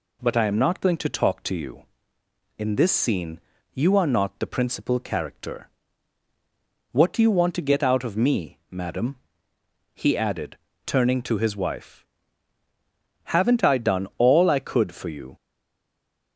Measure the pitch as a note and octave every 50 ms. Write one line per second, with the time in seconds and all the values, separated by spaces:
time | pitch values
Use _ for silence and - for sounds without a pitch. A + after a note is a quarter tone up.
0 | _ _ _ _ A#2+ B2 A2+ B2 A2 G#2 G2+ G#2+ B2+ D#3+ F#3 - - F#3 E3+ -
1 | - C3+ - - B2 G2+ - _ _ - F#2+ E2+ D2+ C2 A#1 A#1+ - _ _ _
2 | _ _ _ _ _ _ _ _ _ _ _ - G#2+ G#2+ G#2 A2 D#3+ F#3 - -
3 | - C3 G#2 F#2 F2 E2 D#2+ - _ _ _ _ _ _ _ B2+ C#3+ F#3 G3 G3+
4 | F3+ D3 B2 G#2 G2 G2 _ _ A2 - - - B2 B2 - - - - B2 B2
5 | - - A2+ F2+ D#2+ D2 - _ - E2 C2 - - _ _ _ _ _ _ _
6 | _ _ _ _ _ _ _ _ _ _ _ _ _ _ _ _ _ _ - B2
7 | E3 F3+ - - A3 A3+ G#3 F3 F3 F3 E3+ - D3+ C3+ C3+ C#3 D3 C3 B2+ B2+
8 | B2 A#2 G2 G#2+ A#2 C#3+ C#3+ G2+ D#2+ D2 - _ _ _ F#2 F2+ F2+ F2 - F#2
9 | G#2+ C3 C#3 _ _ _ _ _ _ _ _ _ _ _ _ _ _ _ _ -
10 | - D3 A#2+ F2 A2 G#2+ F#2+ E2+ D2+ C#2+ - _ _ _ _ _ _ - - C3+
11 | B2 B2 B2+ B2+ B2 - A#2+ G2 A2+ A2 G2+ G2+ F#2 E2 C#2 B1 - - - _
12 | _ _ _ _ _ _ _ _ _ _ _ _ _ _ _ _ _ _ _ _
13 | _ _ _ _ _ - - E3+ F#3 A3+ B3 A#3 - D3+ C#3 C3 A2+ A2 F#2+ F#2
14 | F#2+ - _ _ A#2+ B2 C#3 E3 F3+ F3+ D3 C#3 C3+ - - B2+ G#2+ F2+ - -
15 | - F2 D2+ D2 C2 C2 - _ _ _ _ _ _ _ _ _ _ _ _ _
16 | _ _ _ _ _ _ _